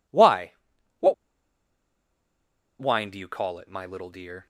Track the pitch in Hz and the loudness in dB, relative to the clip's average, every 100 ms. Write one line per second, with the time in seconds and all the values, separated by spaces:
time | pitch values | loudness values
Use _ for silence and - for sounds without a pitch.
0 | _ 147 214 95 87 _ _ _ _ _ | _ 6 6 6 -6 _ _ _ _ _
1 | 285 285 _ _ _ _ _ _ _ _ | 0 0 _ _ _ _ _ _ _ _
2 | _ _ _ _ _ _ _ _ 131 113 | _ _ _ _ _ _ _ _ -2 0
3 | 104 98 92 - 95 87 - 95 92 92 | -2 -12 -14 -6 -6 -6 -14 -14 -12 -12
4 | 90 92 87 92 | -14 -14 -16 -16